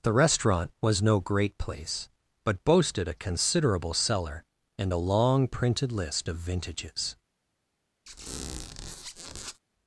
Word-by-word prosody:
The 115 - +2
restaurant 110 - +4
was 110 -3 +2
no 110 -1 +5
great 100 +1 -1
place, - - -6 0.3
but 110 -4 -2
boasted 160 +1 +4
a - - -5
considerable 90 - +1
cellar 85 -3 0 0.3
and 95 -2 -3
a 90 - 0
long 120 +9 +3
printed 120 +2 -1
list 95 -6 -3
of 85 - -6
vintages. 85 -1 -5
100 Hz, 110 wpm, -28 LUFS, 90-120 Hz, 0.3 s, no